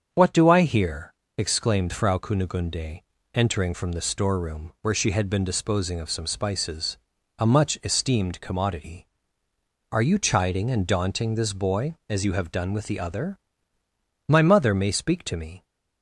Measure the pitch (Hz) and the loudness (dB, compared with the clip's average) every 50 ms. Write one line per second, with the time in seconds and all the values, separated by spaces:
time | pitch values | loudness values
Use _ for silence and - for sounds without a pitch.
0 | _ _ _ - 185 175 - 170 160 165 170 180 180 135 - 110 95 82 76 73 | _ _ _ 2 2 4 6 6 6 6 6 6 4 4 2 0 0 0 -4 -8
1 | - - _ _ _ _ _ - 110 - - - - 120 104 98 90 87 - - | -14 -16 _ _ _ _ _ -6 -4 -2 -2 -2 0 0 2 2 0 -2 -2 0
2 | 113 101 92 92 - - 110 95 92 87 - 90 87 85 85 82 80 78 80 - | 0 0 0 0 -2 -2 -2 -2 -2 -2 -2 -4 -4 -4 -4 -6 -8 -8 -12 -14
3 | _ _ _ _ _ _ - 123 117 110 - 104 92 87 87 - - 90 85 85 | _ _ _ _ _ _ 0 2 2 2 2 0 -2 -2 -2 -4 -4 -4 -4 -4
4 | - - - - 101 98 98 92 87 80 78 76 78 82 _ _ - 110 101 - | -4 -6 -4 -2 0 0 0 -2 -2 -6 -8 -8 -10 -14 _ _ -4 -2 -2 0
5 | - 110 90 110 104 95 104 98 95 92 - - - - 104 104 92 87 87 85 | 0 0 0 0 -2 0 0 0 0 0 -2 -4 -2 -2 -2 -2 -2 -4 -6 -6
6 | 80 - - - 85 82 - - 107 104 98 - - - 80 80 - - - _ | -6 -6 -8 -6 -6 -8 -6 -4 -4 -4 -2 -4 -4 -6 -6 -6 -6 -6 -8 _
7 | _ _ _ _ _ _ _ - 113 110 123 147 151 - - - - 107 - - | _ _ _ _ _ _ _ 0 4 4 6 4 4 2 -2 -6 -4 -2 -2 -2
8 | - 135 127 110 92 90 85 - - - 95 92 95 98 87 80 - 80 85 90 | 0 0 0 0 0 -2 -4 -8 -8 -6 -2 -2 -2 -2 -4 -6 -12 -14 -16 -16
9 | _ _ _ _ _ _ _ _ _ _ _ _ _ _ _ _ _ _ - 113 | _ _ _ _ _ _ _ _ _ _ _ _ _ _ _ _ _ _ -2 0
10 | 117 151 202 208 - - - 101 90 92 90 92 101 123 131 107 90 87 101 87 | 2 2 2 2 2 2 2 2 2 2 0 0 0 0 0 0 2 2 0 0
11 | 90 95 98 - 113 113 110 110 113 104 98 95 101 95 95 101 131 156 165 _ | 2 -2 -2 -2 -2 -2 0 -2 -2 -4 -2 -2 0 0 0 0 -2 -4 -8 _
12 | _ - 110 98 95 101 90 98 87 85 - 95 87 95 101 107 - - 104 98 | _ -4 -4 0 0 0 0 0 -4 -2 -4 -4 -4 -2 -4 -4 -4 -6 -6 -6
13 | 90 85 87 101 143 196 196 _ _ _ _ _ _ _ _ _ _ _ _ _ | -6 -6 -6 -6 -6 -6 -8 _ _ _ _ _ _ _ _ _ _ _ _ _
14 | _ _ _ _ _ - 147 160 156 165 202 208 143 113 101 95 98 104 98 - | _ _ _ _ _ 4 4 6 8 8 6 6 6 4 2 2 0 0 -2 -2
15 | - - 160 - - - 92 85 78 78 85 95 _ _ _ _ _ _ _ _ | -2 -2 -2 -2 -4 -8 -6 -6 -8 -10 -14 -18 _ _ _ _ _ _ _ _